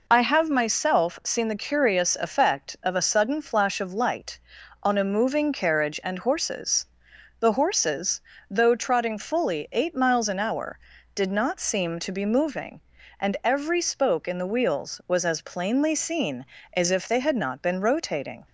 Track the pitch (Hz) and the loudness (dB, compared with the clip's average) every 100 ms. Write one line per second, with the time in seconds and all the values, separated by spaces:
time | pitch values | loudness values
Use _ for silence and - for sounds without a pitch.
0 | _ 240 233 311 330 269 226 - 302 247 | _ 4 6 2 4 0 0 0 2 4
1 | 170 - - - 226 214 - 294 262 185 | 2 -2 -4 -2 -2 -4 -2 2 4 4
2 | 180 - 170 - 220 143 - - 185 180 | 0 -2 -2 2 2 2 -8 -6 -2 0
3 | 170 214 220 302 - 214 202 - 190 190 | 2 2 2 -2 0 2 2 0 -4 0
4 | 233 113 - - _ - - - 202 202 | -2 -2 -10 -18 _ -20 -20 -4 0 2
5 | 196 202 262 294 302 269 180 156 151 156 | 2 2 2 2 0 0 0 2 0 -2
6 | 180 185 233 311 - - - - - _ | -8 -4 -2 -2 -4 -6 -4 -4 -4 _
7 | _ - - _ 226 220 320 - 160 147 | _ -20 -20 _ 2 4 0 0 -2 -2
8 | 190 - - - _ 196 233 240 - 247 | -4 -6 -10 -20 _ 4 4 4 2 0
9 | 226 214 - 320 294 156 - - 330 285 | 0 -6 -2 0 0 -2 -2 -2 -2 0
10 | 262 247 208 190 220 156 - - - - | 2 2 0 -2 -2 -4 -6 -12 -20 -20
11 | _ - 190 202 254 381 - 208 170 165 | _ -4 -2 0 -2 -2 -4 -2 -2 -4
12 | - 190 202 247 311 190 - - _ - | -6 -4 0 2 0 -4 -12 -16 _ -20
13 | - - 202 196 220 277 302 349 330 - | -20 -4 -4 0 0 0 0 0 -2 0
14 | 269 165 - 180 180 233 220 139 127 - | 2 2 -2 -6 -2 0 0 0 -4 -14
15 | - 180 170 160 - 180 185 254 311 302 | -2 0 0 -4 -6 -6 -2 0 0 -2
16 | - 330 180 123 - - - 180 175 185 | -2 -2 -2 -4 -10 -20 -6 -2 0 0
17 | - 247 269 262 135 127 175 185 208 302 | 0 0 0 0 -2 -2 -2 0 0 0
18 | - 156 123 117 - | -2 -6 -6 -12 -18